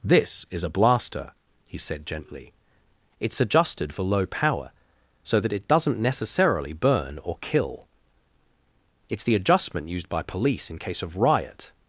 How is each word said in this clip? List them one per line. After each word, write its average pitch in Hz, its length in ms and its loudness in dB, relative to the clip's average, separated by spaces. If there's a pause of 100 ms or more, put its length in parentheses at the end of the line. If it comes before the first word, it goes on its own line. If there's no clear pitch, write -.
"This - 460 2
is 85 140 -4
a 85 60 -2
blaster," 107 640 2 (340)
he - 100 -10
said 76 300 -6
gently. 73 460 -10 (680)
"It's - 200 -4
adjusted 110 540 2
for - 80 -6
low 95 240 2
power 87 460 -2 (520)
so - 160 2
that 107 140 0
it 101 140 -6
doesn't 147 320 2
necessarily 110 760 0
burn 78 480 0
or - 180 -6
kill. - 480 -2 (1200)
It's 110 140 -6
the 117 120 4
adjustment 95 540 0
used 87 200 -6
by 82 140 -2
police 110 480 -2
in 82 80 -10
case - 240 -6
of 87 160 -8
riot. 110 540 0 (160)